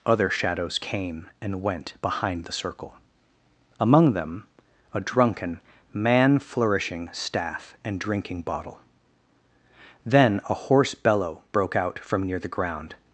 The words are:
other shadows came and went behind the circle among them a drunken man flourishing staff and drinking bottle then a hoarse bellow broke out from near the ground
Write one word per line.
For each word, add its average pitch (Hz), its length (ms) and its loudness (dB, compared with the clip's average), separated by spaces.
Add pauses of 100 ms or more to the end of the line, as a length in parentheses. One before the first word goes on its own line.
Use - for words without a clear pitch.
other 107 240 4
shadows 87 500 -4
came 87 500 -8 (120)
and 98 200 -6
went 92 400 -6
behind 90 440 -4
the - 60 -14
circle - 440 -10 (840)
among 139 340 6
them 85 340 -6 (460)
a 110 60 -2
drunken 98 600 0 (340)
man 127 460 4
flourishing 95 720 -2
staff - 720 -8
and 101 160 -4
drinking 101 420 -4
bottle 80 380 -8 (1300)
then 117 420 6
a 101 60 0
hoarse 135 400 4
bellow 92 480 0 (100)
broke 98 240 0
out 90 220 0
from 98 260 -2
near 92 140 -4
the 90 100 -6
ground 82 460 -6 (200)